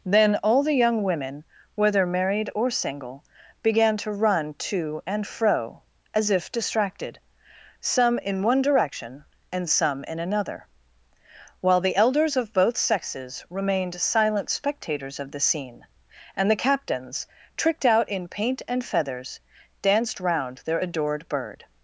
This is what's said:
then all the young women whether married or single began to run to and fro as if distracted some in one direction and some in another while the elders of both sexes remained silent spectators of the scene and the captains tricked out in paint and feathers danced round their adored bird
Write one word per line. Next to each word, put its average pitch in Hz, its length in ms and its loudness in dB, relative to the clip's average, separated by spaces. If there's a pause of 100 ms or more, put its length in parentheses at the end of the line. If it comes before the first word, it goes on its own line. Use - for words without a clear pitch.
then 208 320 4
all 262 260 4
the 302 100 2
young 233 300 2
women 147 400 -2 (320)
whether 202 320 4
married 190 480 0
or 240 160 0
single 139 520 -6 (380)
began 220 360 4
to 214 140 -6
run 196 440 2
to 156 500 -4
and 208 220 -4
fro 151 560 0 (320)
as 214 160 2
if 185 200 0
distracted 202 680 -4 (600)
some 240 380 2
in 190 240 -2
one 254 220 2
direction 165 600 0 (260)
and 185 180 -4
some 143 360 0
in 160 120 -8
another 175 480 -4 (920)
while 180 220 4
the 185 140 0
elders 262 400 4
of 240 160 -2
both 196 260 4
sexes - 760 -4
remained 185 500 -2
silent 214 480 0
spectators 147 680 -6
of 139 100 -6
the 143 100 -8
scene 131 460 -4 (500)
and 196 140 2
the 214 140 2
captains 143 640 -2 (280)
tricked - 300 0
out 233 240 4
in 185 180 -4
paint 240 400 -4
and 247 160 -2
feathers 135 560 -4 (440)
danced 214 360 0
round 151 460 -2
their 160 140 0
adored 151 500 -2
bird 123 380 -6 (180)